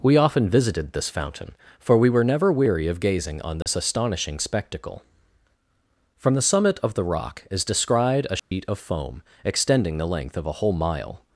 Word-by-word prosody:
We 135 +4 +7
often 150 -8 +4
visited 110 - +1
this - - -3
fountain, - - -8 0.3
for 120 - +4
we 120 +2 +6
were 120 -1 +4
never 150 +11 +3
weary 95 - +2
of 85 0 -3
gazing 90 -6 -2
on 80 -1 -7
this 85 - -1
astonishing 75 0 -2
spectacle. - - -5 1.1
From 130 - +2
the 135 - +1
summit 195 +8 +4
of 110 - -2
the 100 - 0
rock 85 -2 -5
is 95 -2 -1
descried 125 +4 +2
a 95 - -2
sheet 95 +1 -6
of 105 -1 -4
foam, - - -7 0.2
extending 110 - +2
the 80 - -2
length 80 -5 -6
of 80 -3 -6
a 75 - -3
whole 105 +4 0
mile. 80 -3 -4
100 Hz, 185 wpm, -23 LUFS, 85-130 Hz, 1.1 s, We